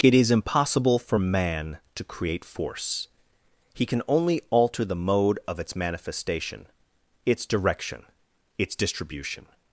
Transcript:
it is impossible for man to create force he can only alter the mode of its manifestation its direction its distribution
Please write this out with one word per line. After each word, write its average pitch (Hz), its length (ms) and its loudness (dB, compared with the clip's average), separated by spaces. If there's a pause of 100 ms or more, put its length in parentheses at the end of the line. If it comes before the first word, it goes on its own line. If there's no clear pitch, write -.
it 127 140 8
is 120 160 6
impossible 127 640 2
for 113 220 0
man 87 640 -2 (160)
to - 100 -10
create 87 400 -6
force - 640 -8 (680)
he 127 100 -2
can 120 220 0
only 170 420 2
alter 117 360 2
the 92 100 -2
mode 101 500 2
of 85 140 -6
its - 160 -8
manifestation 85 920 -6 (580)
its 120 200 0
direction 92 580 -2 (540)
its - 200 -4
distribution - 720 -6 (260)